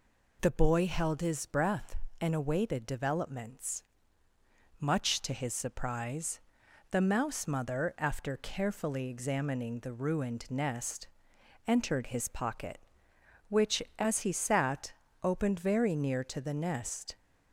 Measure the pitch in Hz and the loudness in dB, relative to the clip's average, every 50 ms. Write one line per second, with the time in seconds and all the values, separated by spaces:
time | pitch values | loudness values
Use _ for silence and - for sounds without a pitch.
0 | _ _ _ _ _ _ _ - - 170 - - 160 156 165 170 180 180 - - | _ _ _ _ _ _ _ 2 2 2 6 8 8 8 8 6 4 2 2 2
1 | 170 160 156 139 170 170 156 147 - _ - 143 156 190 214 240 - - - - | 2 2 0 0 0 -2 -2 -2 -6 _ 2 2 2 2 2 -2 -4 -4 -2 -2
2 | - - - - 165 165 160 156 143 143 151 180 226 - 151 123 110 - 135 117 | -2 -2 -4 -2 0 0 0 0 2 2 2 2 2 0 -2 -4 -2 -6 -4 -2
3 | 139 135 151 175 175 - 139 123 113 110 131 - - - - - - _ _ _ | 0 0 0 0 -2 -4 -6 -10 -10 -10 -14 -8 -6 -6 -6 -6 -10 _ _ _
4 | _ _ _ _ _ _ _ _ _ _ _ _ _ _ - - 151 143 160 208 | _ _ _ _ _ _ _ _ _ _ _ _ _ _ -12 -4 0 0 0 2
5 | - - - - - - 127 - - 120 - - - 127 _ - - 127 120 117 | 2 0 -2 -2 -2 -6 -4 -4 -4 -4 -4 -4 -6 -6 _ -2 -2 -2 -2 -4
6 | 120 120 131 156 165 - - - - - _ _ _ - - - _ _ - 185 | -4 -4 -4 -4 -6 -6 -8 -8 -14 -20 _ _ _ -20 -20 -20 _ _ 2 4
7 | 190 190 202 226 277 311 - - - 160 143 135 123 123 127 127 151 175 - - | 4 6 4 4 2 0 -2 -4 -4 -2 -2 -2 0 -2 0 0 0 -2 0 0
8 | 151 147 135 - - 143 135 - - - - - 196 202 202 - - 151 135 131 | 0 0 0 0 -2 -4 -6 -4 -6 -6 -2 0 0 0 0 0 -4 -2 -2 -2
9 | 131 127 127 120 123 143 135 139 143 147 135 127 120 117 117 120 - 131 120 117 | -4 -4 -6 -4 -2 0 0 0 0 0 0 -2 -2 -4 -4 -6 -6 -8 -6 -2
10 | 135 147 160 156 131 123 117 117 - - 127 131 147 143 120 120 - - - - | -2 0 0 0 0 -2 -4 -6 -4 -4 -2 0 0 0 -2 -2 -6 -6 -8 -10
11 | - - - - _ _ _ _ - - - - _ - 233 247 - - 156 131 | -14 -18 -20 -20 _ _ _ _ -20 -20 -20 -8 _ 2 2 2 2 2 -2 -2
12 | 120 - - - - - - - 131 117 - - - 95 - - - _ - _ | -2 -2 -4 -4 -4 -4 -4 -2 -2 -2 -2 -4 -10 -10 -10 -12 -18 _ -20 _
13 | _ _ _ _ _ - - - _ - 208 214 214 214 - - - - - - | _ _ _ _ _ -20 -20 -20 _ 2 4 4 4 4 2 -4 -4 -8 -4 -2
14 | 214 220 220 - - 202 165 - - - 220 190 143 131 139 - - - - _ | 0 0 0 0 0 0 0 0 2 4 4 4 4 2 0 -2 -6 -14 -16 _
15 | _ _ _ _ - 185 185 - 220 202 202 170 170 196 202 226 240 214 160 147 | _ _ _ _ -2 -2 0 2 2 2 2 2 0 2 2 4 2 2 2 2
16 | 143 135 131 127 131 - - 147 127 151 147 147 160 180 160 123 107 - - - | 2 0 0 0 -2 -4 -6 -6 -4 -4 -4 -2 -2 -2 -2 -4 -4 -6 -8 -8
17 | - - - _ _ _ _ _ _ _ | -10 -12 -14 _ _ _ _ _ _ _